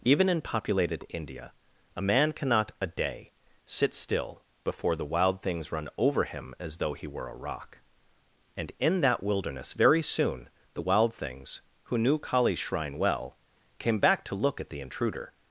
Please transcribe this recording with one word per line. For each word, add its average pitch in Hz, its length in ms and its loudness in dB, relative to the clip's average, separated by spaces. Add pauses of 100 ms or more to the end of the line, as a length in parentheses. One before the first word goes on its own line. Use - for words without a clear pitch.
Even 156 260 6
in 175 120 2
populated 92 680 0
India 69 440 -8 (420)
a 90 60 -4
man 120 300 2
cannot 120 400 2 (100)
a 95 60 -2
day 76 460 -6 (320)
sit - 280 2
still - 480 -2 (220)
before 87 320 0
the 78 100 -4
wild 90 360 2
things 85 300 -4
run 76 260 -4
over 123 260 2
him 73 360 -8
as 80 180 -6
though 78 160 -2
he 71 120 -10
were 71 240 -8
a 58 60 -12
rock; 65 460 -10 (760)
and 85 220 -4
in 170 220 2
that 127 200 2
wilderness 85 520 -2
very 143 280 6
soon 76 480 0 (240)
the 87 80 -6
wild 104 320 2
things, 67 480 -8 (220)
who - 140 -2
knew 123 200 4
Kali's 123 400 2
Shrine 76 400 -4
well, 69 400 0 (400)
came 113 220 0
back 165 260 4
to - 100 -4
look 123 240 0
at - 120 -8
the 71 100 -8
intruder. 67 520 -4 (160)